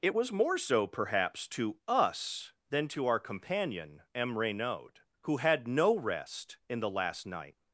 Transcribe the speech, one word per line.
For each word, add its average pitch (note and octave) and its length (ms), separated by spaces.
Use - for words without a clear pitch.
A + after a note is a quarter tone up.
It F#3+ 140
was A#3 180
more C#4+ 260
so, G#2+ 300
perhaps, G2 640
to A2 260
us - 680
than D3 200
to C#3 160
our A#2 140
companion, G2 840
M. B2 220
Reynaud, G#2+ 640
who D3+ 160
had C#3+ 300
no E3 300
rest F#2 580
in A#2+ 100
the G#2+ 100
last F#2 360
night. D#2+ 300